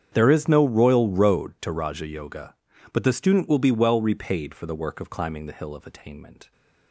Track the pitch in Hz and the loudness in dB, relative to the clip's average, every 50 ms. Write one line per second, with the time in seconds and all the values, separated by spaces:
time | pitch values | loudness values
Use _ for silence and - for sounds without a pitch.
0 | _ _ _ 113 113 131 156 156 - - 151 151 147 131 113 110 117 127 127 120 | _ _ _ 4 4 6 4 4 4 2 4 4 4 4 4 4 4 6 6 4
1 | 117 104 92 92 104 104 95 76 76 - - _ - 92 82 80 78 76 76 78 | 2 2 2 4 4 4 4 0 -2 -10 -14 _ -8 -6 -6 -4 -6 -6 -6 -8
2 | 80 78 78 76 76 71 - 78 73 73 _ _ _ _ _ _ - - - - | -10 -10 -10 -12 -12 -12 -14 -16 -16 -16 _ _ _ _ _ _ -20 -6 -6 0
3 | - 131 123 - - 190 196 196 165 - 151 135 131 135 120 110 113 113 120 117 | 0 0 -2 0 0 2 2 2 2 0 0 2 2 2 2 2 2 2 2 0
4 | 110 110 101 - - - 98 85 73 69 - - - 80 80 78 80 76 - - | 0 -2 -2 -4 -4 -4 -4 -4 -4 -8 -12 -12 -10 -10 -8 -6 -6 -8 -8 -10
5 | 87 - - - 85 78 78 78 76 76 - - - 76 73 73 _ - - - | -14 -12 -8 -8 -6 -6 -6 -10 -12 -14 -12 -12 -12 -12 -12 -14 _ -18 -20 -18
6 | _ 76 73 69 78 - - _ - _ _ _ _ _ _ _ _ _ | _ -18 -18 -18 -20 -20 -20 _ -20 _ _ _ _ _ _ _ _ _